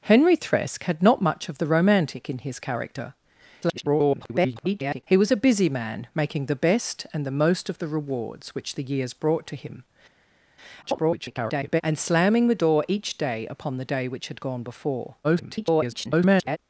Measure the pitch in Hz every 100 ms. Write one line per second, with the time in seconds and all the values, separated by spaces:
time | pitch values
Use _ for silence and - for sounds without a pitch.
0 | - 226 330 320 - - - - - 160
1 | 190 269 165 - - 143 156 160 190 202
2 | 147 131 - 131 131 123 - 123 123 -
3 | 120 - _ _ - - 170 - 147 147
4 | 143 139 - 117 175 117 185 202 139 143
5 | _ 190 208 226 262 208 175 135 113 113
6 | 120 165 147 147 131 139 170 233 - -
7 | - 156 135 139 156 180 - 175 160 156
8 | 143 127 110 117 - 123 - - 131 135
9 | 127 - 156 165 - 147 - - _ _
10 | - _ _ _ _ _ - - - -
11 | 160 170 - 135 113 143 135 160 165 151
12 | - 165 190 233 240 220 160 151 147 202
13 | - - 143 113 110 - 151 127 131 135
14 | 127 127 - - 139 127 120 - 151 127
15 | - - 147 165 - - 214 160 127 110
16 | 120 156 180 196 151 156